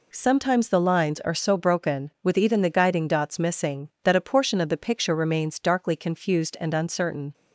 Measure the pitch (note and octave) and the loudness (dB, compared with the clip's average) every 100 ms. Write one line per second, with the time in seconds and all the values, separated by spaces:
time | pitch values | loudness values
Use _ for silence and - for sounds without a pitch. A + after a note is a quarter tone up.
0 | _ - B3+ C4+ C4+ B3 A3+ F3+ F3+ F3+ | _ -2 2 2 2 0 2 2 4 2
1 | D#3 D3+ - D#3+ - G3 F3+ F3 - C#3 | 0 -2 -4 -2 0 2 2 0 0 -4
2 | C#3+ _ F3+ F3+ G#3 A3 F3+ F#3 F#3 F3+ | -6 _ -2 2 2 2 2 2 2 2
3 | D#3 D#3 D3 - E3+ - D#3 C#3 D3 _ | 0 0 -2 -2 -4 -2 -4 -6 -12 _
4 | - F#3 - C4+ C4+ G3 D#3+ D#3+ - A#3 | 2 2 2 0 2 -2 0 -2 -2 -4
5 | - D#3+ D#3+ D#3+ D#3 - E3+ F3+ - D#3+ | -2 0 0 0 -2 -2 0 0 0 -4
6 | E3+ E3 - F3 D#3+ - D#3+ D#3+ E3 - | -4 -6 0 0 0 -4 -4 -2 -4 -4
7 | F3 D3 C#3 - _ | -4 -4 -10 -12 _